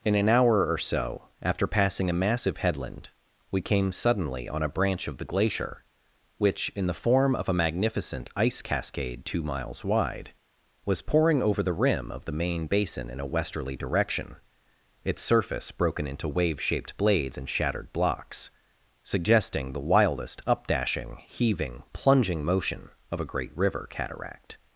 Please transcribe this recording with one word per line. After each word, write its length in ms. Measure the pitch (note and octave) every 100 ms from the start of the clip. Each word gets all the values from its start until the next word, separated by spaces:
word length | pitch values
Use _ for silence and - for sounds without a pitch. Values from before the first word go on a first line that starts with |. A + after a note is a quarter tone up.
In 120 | G#2+
an 140 | G#2 G2+
hour 380 | A#2+ B2 G#2+ D#2+
or 120 | D#2+
so, 480 | - D2+ A#1+ - - _
after 240 | F2+ - G2+
passing 420 | A2 G2 - F#2
a 100 | F2
massive 380 | F#2+ A#2+ G2 D#2+
headland, 520 | F2+ D2 B1 G1+ - _ _ _ _
we 100 | G2
came 300 | - G2+ G2
suddenly 580 | F2+ A#2 A2 D2+ B1+ G#1+
on 140 | D#2
a 60 | D#2
branch 380 | F#2 G2 F#2 -
of 120 | C#2
the 60 |
glacier, 580 | D2 F2+ A2 - - - _ _ _ _ _ _
which, 320 | G2+ - -
in 120 | - F#2
the 60 |
form 420 | E2+ A#2 C3 C3+
of 120 | C3 -
a 60 |
magnificent 800 | F2+ E2 E2 A2 - - C2 B1
ice 280 | - A2+ -
cascade 600 | - C2+ - - C2 A#1+
two 180 | - F2
miles 420 | D2+ C#2 A#1 C#2
wide, 480 | F#2+ A2 C#2+ G#1 - _ _ _ _ _
was 180 | - F#2+
pouring 400 | - D#3 D#3+ D3
over 180 | G#2+ G#2
the 120 | F2+
rim 380 | E2+ C3+ D#2+ A#1
of 140 | A#1
the 60 | -
main 360 | D2+ F2 E2+ D#2+
basin 440 | G#2 G#2 - A#1
in 80 | B1+
a 80 | C#2
westerly 480 | D#2+ E2 D#2+ C2+
direction, 600 | C2+ C2 F2 G2+ - - D#2 _ _ _ _ _ _
its 180 | F#2+ F#2
surface 520 | - A#2 - A1+ -
broken 340 | - E2+ - D2
into 220 | C#2 D#2
wave 320 | D2 F2 D2+
shaped 360 | - D#2 B1 -
blades 400 | G#2 F#2 C2+ D2
and 120 | C2+
shattered 420 | - D2 A1 -
blocks, 600 | E2 F2+ - - - - _ _ _ _ _
suggesting 680 | - F#2+ E2+ A2+ - D#2 C2
the 80 | C#2
wildest 600 | D2 G2 G2+ C2+ B1 -
updashing, 720 | - A#2+ - C#2+ B1+ - A1+ A1+ -
heaving, 560 | - A#2+ E2 C#2 A#1+ -
plunging 540 | - C3+ C3+ F#2 E2
motion 460 | D2+ F#2+ - - G1+ _ _
of 100 | E2+
a 60 |
great 320 | D#2 C#2 B1 C#2
river 300 | F#2+ A#1+ -
cataract. 680 | - B1 - G1+ G1+ _ - _